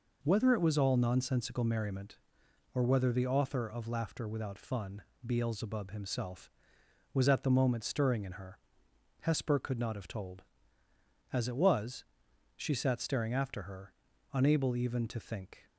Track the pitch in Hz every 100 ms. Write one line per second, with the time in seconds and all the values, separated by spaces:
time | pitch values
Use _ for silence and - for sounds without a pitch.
0 | _ _ 139 202 254 233 165 147 135 127
1 | 120 127 - 127 - - 117 113 104 98
2 | 101 - _ _ _ _ _ 127 123 131
3 | 127 123 127 135 135 127 113 117 113 117
4 | 113 - 110 110 104 98 - 123 98 101
5 | - _ 120 120 117 110 110 107 98 104
6 | 101 - 95 92 - _ _ _ _ _
7 | _ 135 131 135 131 127 131 120 - -
8 | 139 117 98 87 95 - _ _ _ _
9 | _ _ - 160 - 143 - 123 117 104
10 | - 113 95 92 - _ _ _ _ _
11 | _ _ _ 127 117 123 185 120 113 -
12 | _ _ _ _ _ _ - 135 135 120
13 | - 131 113 127 135 - 92 95 98 _
14 | _ _ _ 135 139 151 131 123 123 120
15 | 113 113 - 104 92 - _